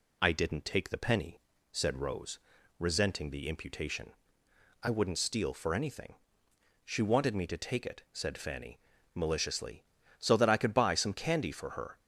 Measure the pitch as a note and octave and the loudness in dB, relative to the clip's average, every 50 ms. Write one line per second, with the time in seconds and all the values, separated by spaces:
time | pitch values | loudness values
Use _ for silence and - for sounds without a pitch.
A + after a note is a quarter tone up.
0 | _ _ _ _ F#2+ F2+ E2 - E2+ D#2+ D#2 D2+ - - - G2 - - - - | _ _ _ _ 2 2 2 2 0 0 0 -4 -6 0 0 0 0 0 -6 -4
1 | - - A#2 G#2 D2+ E2 - - _ _ _ _ _ _ - - - D#2+ C2+ C2 | 0 0 2 0 0 -6 -12 -20 _ _ _ _ _ _ -6 -2 -2 0 0 -2
2 | C#2 C#2 - - - - - - _ _ _ _ _ _ _ _ E2 F2 E2 G#2 | -4 -4 -4 -6 -8 -12 -14 -14 _ _ _ _ _ _ _ _ -2 0 2 4
3 | G#2 G2+ - - E2+ D2 C2+ C#2+ C#2 D2+ D#2 - - C2+ - - D#2 C#2+ - - | 2 2 2 -2 -6 -4 -6 -6 -4 -6 -6 -6 -8 -12 -6 -6 -4 -4 -4 -6
4 | A1+ A1+ - _ _ _ _ _ _ _ _ _ _ _ _ _ - A#2+ A2+ G#2+ | -8 -14 -18 _ _ _ _ _ _ _ _ _ _ _ _ _ -2 -2 2 2
5 | G#2 F#2 E2+ - - - - A2 F#2 C2+ C2 - - E2 E2 G#2+ D3+ D#3 - - | 2 2 2 -2 -2 0 0 0 0 0 -2 -2 -2 0 0 0 0 -2 -6 -10
6 | - - - _ _ _ _ _ _ _ _ _ _ _ _ _ _ - - - | -14 -14 -18 _ _ _ _ _ _ _ _ _ _ _ _ _ _ -6 0 0
7 | A2+ G2+ A2+ C3 C#3+ C3 G#2 G2 F2 E2 E2+ D#2+ - - B2+ B2+ - - - - | 4 4 4 4 4 2 0 0 -2 -2 -4 -6 -4 -4 -4 -4 -4 -6 -10 -12
8 | - _ _ - - D#2 - - - E2 C#2 B1 B1 A#1 - _ _ _ _ _ | -18 _ _ -6 -6 -6 -6 -6 -8 -8 -8 -8 -10 -14 -18 _ _ _ _ _
9 | _ _ _ F2+ E2 D#2 D#2+ D2+ - D2+ - - - A#1 A#1 - _ _ _ _ | _ _ _ -2 0 0 2 0 0 -2 -4 -6 -6 -8 -12 -14 _ _ _ _
10 | _ _ - _ - - A#2 G#2+ A#2 G#2+ A2 - - A#2 G#2 C3 A#2+ F#2+ E2+ - | _ _ -18 _ 4 4 6 8 8 6 6 4 4 4 4 6 4 6 4 2
11 | - G#2+ F#2 - - D#3 E3 E3 A2+ D2+ C#2 - - C#2+ - - A#1 - - _ | 0 0 -2 -2 0 0 0 2 0 -2 -6 -6 -8 -8 -6 -6 -8 -8 -12 _
12 | _ | _